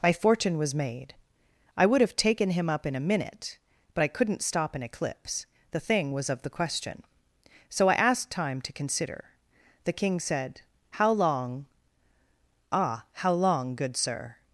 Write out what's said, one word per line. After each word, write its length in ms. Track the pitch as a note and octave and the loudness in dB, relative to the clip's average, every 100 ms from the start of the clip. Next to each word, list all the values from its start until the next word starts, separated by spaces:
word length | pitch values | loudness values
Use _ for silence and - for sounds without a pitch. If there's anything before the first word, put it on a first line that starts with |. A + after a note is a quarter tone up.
My 100 | F3 | 2
fortune 440 | E3+ A3 A3 G3 D#3+ | 4 4 4 2 0
was 160 | D3+ | -2
made. 400 | C#3+ C#3 A#2+ C3+ - _ _ _ _ _ - | -2 -4 -6 -14 -20 _ _ _ _ _ 2
I 80 | |
would 160 | F#3+ C4+ | 4 6
have 140 | A3+ | 4
taken 360 | - A3 A3 G3 | 4 0 2 2
him 180 | F3 E3+ | 2 0
up 160 | D3+ | -2
in 100 | D3+ | -2
a 140 | C3 D#3 | -2 0
minute, 500 | G#3+ - - - - _ _ _ | 0 -2 -10 -14 -14 _ _ _
but 100 | - | 0
I 60 | D3+ | 0
couldn't 360 | - A3+ F#3+ | 2 0 0
stop 300 | - E3+ D#3 C#3+ | -2 -2 -2 -6
an 60 | |
eclipse; 640 | A#2+ - D3 - - - - _ _ | -10 -6 -6 -6 -10 -10 -10 _ _
the 80 | D#3+ | -6
thing 340 | - A3 C#3+ | 0 0 0
was 160 | C#3 C#3 | -4 -4
of 140 | B2 | -4
the 80 | C#3+ | -6
question. 500 | - E3+ - G#2+ - _ _ _ _ _ _ _ | -4 -4 -4 -8 -12 _ _ _ _ _ _ _
So 200 | - F#3+ | 2 4
I 60 | |
asked 340 | - A#3 - - | 6 2 2 -4
time 320 | - D3 C3 | -4 -4 -4
to 120 | - | -8
consider. 520 | - C#3+ - D#3+ - - _ _ _ _ _ | -8 -4 -4 -4 -8 -14 _ _ _ _ _
The 80 | - | -6
king 260 | - G3 F3+ | -2 0 0
said: 420 | - D3 C3 - _ _ _ - | -2 -4 -4 -12 _ _ _ 0
"How 140 | G#3+ | 2
long 540 | G#3+ E3+ C3+ B2 B2+ C#3 _ _ _ _ _ _ _ _ _ _ | 4 2 2 -4 -8 -12 _ _ _ _ _ _ _ _ _ _
ah, 320 | F3+ E3 A2+ - | 0 0 -4 -10
how 200 | - F#3 | -2 0
long, 420 | F3 F#3+ D#3 B2+ B2 | 4 4 2 -2 -4
good 180 | C3+ | -4
sir? 400 | B2 - A#2 - - _ | -2 -4 -4 -10 -16 _